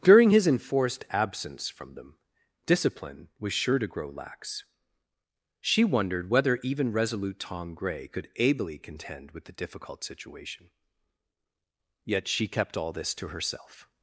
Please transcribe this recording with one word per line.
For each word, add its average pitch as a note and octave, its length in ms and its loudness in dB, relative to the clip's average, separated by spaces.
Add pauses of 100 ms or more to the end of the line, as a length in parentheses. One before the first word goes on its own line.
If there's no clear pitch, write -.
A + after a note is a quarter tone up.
During A3 280 10
his G3+ 180 6
enforced C3 640 0
absence G2 580 -4
from C2+ 260 -16
them, C2 240 -18 (460)
discipline D#2+ 640 -2 (120)
was G#2 120 -4
sure C3 260 0
to A2 80 -2
grow D#2 220 -8
lax. - 540 -12 (1000)
She - 220 2
wondered F#2+ 480 2
whether B2+ 320 4
even C3 300 -2
resolute G#2 480 -2
Tom F2 340 -8
Gray D#2+ 320 -6
could - 300 -8
ably A#2 420 0
contend D2+ 540 -14
with D#2+ 120 -14
the - 80 -18
difficult - 520 -12
situation. - 640 -14 (1400)
Yet G2 240 -2
she - 180 -2
kept - 300 -4
all E2 160 -4
this D#2+ 220 -6
to F#2 120 -10
herself. - 600 -10 (140)